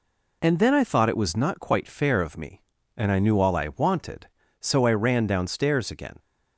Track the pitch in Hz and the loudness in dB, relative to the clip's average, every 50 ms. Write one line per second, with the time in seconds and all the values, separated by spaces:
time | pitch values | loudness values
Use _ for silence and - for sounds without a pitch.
0 | _ _ _ _ _ _ _ _ - 165 175 165 208 254 277 294 247 - - 123 | _ _ _ _ _ _ _ _ 0 0 2 4 2 2 4 2 0 2 2 2
1 | 110 113 - 113 104 87 80 107 131 175 - - - - - 101 - - - - | 2 2 2 0 -2 -2 0 -2 -2 -2 -4 -6 -4 -2 -2 -2 -2 -8 -6 -4
2 | 147 143 127 98 85 73 - 82 78 - - _ _ _ _ _ _ _ _ - | -2 0 0 0 -2 -4 -6 -12 -14 -14 -14 _ _ _ _ _ _ _ _ -4
3 | 110 101 98 95 101 107 107 101 95 95 90 80 73 76 71 - 135 180 190 160 | -2 0 2 2 2 2 4 4 2 2 2 0 -4 -4 -4 -2 -2 0 -2 -2
4 | - - - - - - _ _ _ _ _ _ - - - 139 123 117 113 104 | -6 -10 -14 -14 -18 -20 _ _ _ _ _ _ -8 -2 0 2 2 2 2 2
5 | 107 127 123 120 110 98 101 92 90 92 - - 139 147 147 131 107 - - - | 2 0 2 0 0 0 0 -2 -2 -4 -4 -4 -2 -2 0 -2 -4 -6 -12 -14
6 | - - - - _ _ _ _ _ _ _ | -14 -16 -16 -20 _ _ _ _ _ _ _